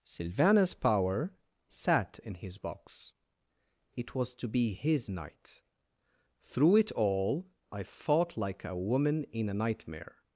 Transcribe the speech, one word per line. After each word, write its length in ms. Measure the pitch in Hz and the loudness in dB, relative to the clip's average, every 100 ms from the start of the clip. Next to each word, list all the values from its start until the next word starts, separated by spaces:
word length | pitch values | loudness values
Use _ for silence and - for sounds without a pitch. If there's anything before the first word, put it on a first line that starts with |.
Sylvanus 680 | - - 85 101 175 214 185 | -18 -8 -4 2 4 6 4
Power 600 | - 123 107 92 98 180 _ _ _ _ | 0 2 2 2 0 -4 _ _ _ _
sat 520 | - - 151 98 - | -2 2 2 2 -10
in 120 | 117 | -10
his 220 | 90 98 92 | -8 -8 -6
box. 560 | 92 82 - - - _ _ _ _ _ _ _ _ | -8 -8 -14 -20 -20 _ _ _ _ _ _ _ _
It 200 | - 117 | -10 -6
was 200 | 135 120 | -2 -4
to 120 | - 117 | -4 -2
be 260 | 123 117 | 0 0
his 380 | 92 151 151 - | 0 0 0 0
night. 520 | 90 76 _ - - _ _ _ _ _ _ _ _ | -6 -8 _ -20 -20 _ _ _ _ _ _ _ _
Through 360 | - - 156 214 | -8 4 6 6
it 140 | 214 | 4
all 540 | - 107 98 95 151 - _ _ | 0 2 2 0 -2 -6 _ _
I 120 | 101 | -8
fought 560 | - - - 151 170 - | -8 -8 0 2 2 -2
like 260 | 98 92 | -4 -4
a 140 | - 92 | -6 -4
woman 480 | 95 131 147 156 - | 0 2 2 0 -4
in 160 | 113 107 | -4 -2
a 60 | |
nightmare. 640 | 101 113 110 - 78 - _ _ | 0 -2 -2 -8 -10 -12 _ _